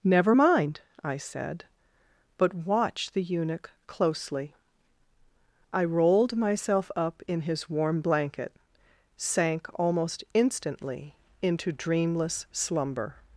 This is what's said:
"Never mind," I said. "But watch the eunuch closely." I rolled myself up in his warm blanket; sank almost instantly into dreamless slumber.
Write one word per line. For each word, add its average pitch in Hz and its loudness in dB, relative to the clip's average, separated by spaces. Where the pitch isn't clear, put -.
"Never 185 6
mind," 254 4
I 143 -4
said. - -10
"But 185 2
watch 196 -2
the 196 0
eunuch 170 -4
closely." 147 -2
I 185 0
rolled 175 4
myself 208 0
up 165 -4
in 170 -2
his 156 -4
warm 156 0
blanket; 151 -2
sank 165 -2
almost 170 -2
instantly 147 -2
into 175 -2
dreamless 165 -2
slumber. 135 -4